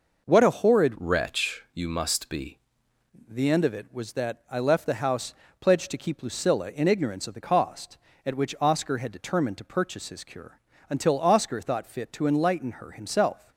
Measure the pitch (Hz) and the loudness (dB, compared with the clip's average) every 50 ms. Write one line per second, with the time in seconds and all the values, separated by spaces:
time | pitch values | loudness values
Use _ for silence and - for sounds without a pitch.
0 | _ _ _ _ _ - 151 220 240 196 - - - 208 240 220 165 135 110 - | _ _ _ _ _ 6 6 8 8 6 4 4 4 4 6 6 4 2 0 -2
1 | 90 82 90 80 57 - - - - - - - - _ _ 85 87 85 82 85 | 0 2 2 2 2 -2 -4 -4 -4 -4 -6 -12 -18 _ _ -6 -4 -2 -2 -2
2 | 78 - - - - _ 80 73 67 64 - _ _ _ _ _ _ _ _ _ | -2 -2 -2 -4 -4 _ -8 -8 -8 -10 -14 _ _ _ _ _ _ _ _ _
3 | _ _ _ - - - 110 123 135 143 156 170 165 131 104 104 110 _ - 123 | _ _ _ -20 -20 -12 -4 -2 0 2 2 2 2 0 -2 -4 -12 _ -10 -10
4 | 117 107 - 131 123 117 117 _ _ _ 131 123 123 139 156 165 - - 127 110 | -10 -6 -6 -4 -4 -4 -6 _ _ _ -6 -2 2 2 2 2 2 -4 -4 -2
5 | 143 135 127 120 - - - _ _ _ _ _ - 190 185 170 - - - 131 | 0 -2 -2 -2 -4 -10 -14 _ _ _ _ _ 4 4 4 4 2 -6 -8 -6
6 | - 175 151 _ - 117 - - - 180 156 104 87 98 - 147 147 175 214 196 | -4 -8 -6 _ -8 -8 -8 -2 0 0 0 0 -2 -8 -4 0 2 2 2 2
7 | 156 113 95 95 - 117 98 113 - - 180 175 - - - - - - - _ | 0 -4 -4 -8 -10 -12 -12 -14 -2 2 2 2 2 0 -6 -18 -18 -20 -20 _
8 | _ _ _ _ _ 135 127 131 139 135 - - 147 147 160 156 - - 139 113 | _ _ _ _ _ -6 -2 -2 -2 -2 -2 0 2 2 2 0 -2 -6 -6 -6
9 | 131 117 101 - - - - 180 151 113 98 - - _ - - - - - 101 | -6 -8 -10 -12 -8 -2 0 0 0 0 -4 -8 -14 _ -2 -2 -2 -2 -6 -14
10 | - - 92 - - - - 90 80 82 - _ _ _ _ _ _ _ 143 131 | -12 -14 -14 -16 -16 -16 -16 -18 -18 -18 -20 _ _ _ _ _ _ _ -8 0
11 | - 170 143 135 165 175 208 220 - - 127 110 - - 127 113 - - - 127 | 0 0 0 2 4 4 4 4 4 -2 -8 -8 -4 -4 -4 -4 -4 -8 -10 -10
12 | 113 _ - - 151 147 147 147 160 180 185 160 131 123 110 - - - - - | -10 _ -6 -2 0 2 2 4 2 2 0 0 -6 -8 -10 -10 -16 -18 -16 -14
13 | 107 - - 208 202 123 - - _ _ _ | -10 -2 2 2 2 2 2 -6 _ _ _